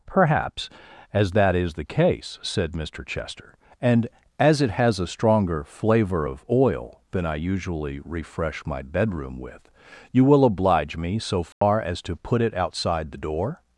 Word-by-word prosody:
'Perhaps, - - +2 0.4
as 100 -2 +2
that 95 -2 +4
is 90 -3 -1
the - - -8
case,' - - 0
said 85 0 -3
Mister 80 -2 -8
Chester, - - -9 0.2
'and 120 -1 +3 0.3
as 150 0 +6
it 140 -6 +2
has 115 -1 +2
a 90 - -1
stronger 90 -4 +1
flavour 105 -7 +1
of 65 -3 -7
oil - - +1
than 90 -3 -2
I 80 -1 -2
usually 80 -4 -5
refresh 80 +1 -6
my 65 - -6
bedroom 70 - -3
with, 65 - -16 0.4
you 130 +1 +7
will 140 0 +8
oblige 95 - +2
me 85 +6 -3
so 95 -5 -2
far 105 +6 +1
as 85 -1 -5
to 85 - -6
put 120 - -1
it 115 -1 0
outside 85 -3 -2
the - - -14
door? 75 0 -5
90 Hz, 165 wpm, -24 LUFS, 80-110 Hz, 0.4 s, will